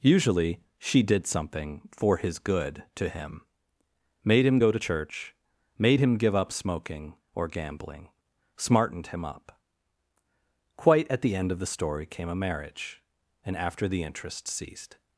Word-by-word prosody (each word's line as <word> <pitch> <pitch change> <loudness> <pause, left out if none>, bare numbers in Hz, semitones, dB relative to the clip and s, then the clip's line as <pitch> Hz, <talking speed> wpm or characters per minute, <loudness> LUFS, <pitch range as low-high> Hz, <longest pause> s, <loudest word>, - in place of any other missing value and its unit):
Usually 95 - +4 0.2
she 130 - +4
did 100 -4 +2
something 75 -1 -5
"for - - +2
his - - -4
good" - - -2
to - - -2
him, - - -11 0.8
made 115 +5 +6
him 130 -1 +6
go 115 -3 +7
to 115 - -2
church, 80 -8 -4 0.4
made 125 +6 +6
him 125 -5 +4
give 110 -2 +3
up 95 -1 +1
smoking 75 -1 -6 0.2
or 85 - -2
gambling, 75 -2 -10 0.5
smartened - - +2
him - - -8
up. - - -13 1.2
Quite 160 -2 +6
at 130 -1 -1
the 120 -7 +1
end 95 0 -1
of 90 - -6
the 95 - -4
story 75 -2 -4
came 85 -1 -9
a 85 - -5
marriage, 90 -6 -6 0.4
and 95 - -5
after 90 +4 -3
the 95 -2 -2
interest 75 -3 -9
ceased. - - -8
95 Hz, 155 wpm, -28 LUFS, 80-115 Hz, 1.2 s, go